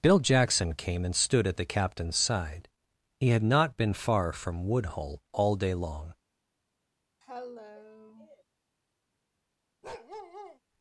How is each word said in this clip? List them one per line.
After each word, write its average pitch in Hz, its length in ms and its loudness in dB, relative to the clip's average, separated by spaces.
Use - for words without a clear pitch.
Bill 185 160 8
Jackson 123 560 4
came 87 320 -4
and 87 100 -2
stood 117 300 2
at 92 120 0
the 90 80 -2
captain's 90 500 -2
side. 87 520 -2
He 131 100 2
had 117 140 4
not 139 340 2
been 107 160 0
far 95 400 0
from 90 360 -6
Woodhull 82 540 -4
all 104 240 0
day 95 180 -2
long. 80 400 -8